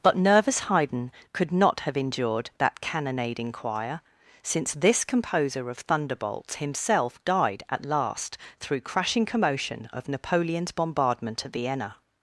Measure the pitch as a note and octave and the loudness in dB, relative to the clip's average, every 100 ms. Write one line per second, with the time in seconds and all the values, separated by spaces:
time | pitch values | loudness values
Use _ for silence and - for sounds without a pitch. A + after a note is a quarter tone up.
0 | F#3+ F#3 F#3+ G#3 G#3+ - - F#3 C#3+ B2 | 4 4 6 6 6 -2 2 2 2 -2
1 | B2 - - - E3 F3+ G3 - - C3+ | -6 -12 -14 -4 0 4 4 4 -2 0
2 | C3+ B2+ A#2 A2 A#2+ _ C3 - - D#3+ | -2 0 0 0 -4 _ 0 0 -6 -4
3 | C#3+ C3 A#2+ A#2+ A#2 A#2 A#2+ G#2+ A#2 D#3+ | -2 -2 -4 -4 -6 -6 -4 -4 -4 -8
4 | _ _ - - - E3 - D3 F3 - | _ _ -20 -14 -4 -2 -2 4 4 4
5 | - B3+ - E3+ C#3 C3 B2 B2 - D#3 | 2 0 2 0 2 -2 -6 -8 0 0
6 | D3 B2+ G#2 - - - D3 C#3 - G3+ | 0 -4 -4 -4 -8 -6 -6 -4 2 2
7 | A#2+ - - F#3 B2+ G2 - C3 C#3 D3+ | 2 -2 0 2 2 0 -6 -6 0 0
8 | A#2+ - - - - - - C#3 - F#3 | 0 -4 -10 -12 -18 -16 -4 -4 0 -2
9 | F3+ A#3+ A3 A#3 E3+ C#3 - A#2 A2 B2+ | 0 0 0 2 2 0 -4 -8 -8 -10
10 | - C#3 - F3 E3+ E3 F3 - E3 D3+ | -6 -6 0 0 2 -2 -4 -2 0 2
11 | C3 A#2+ A#2 A2+ C3 A#2+ B2 C3+ G2+ - | 2 2 -4 -6 -8 -6 -4 -4 -6 -10
12 | _ _ | _ _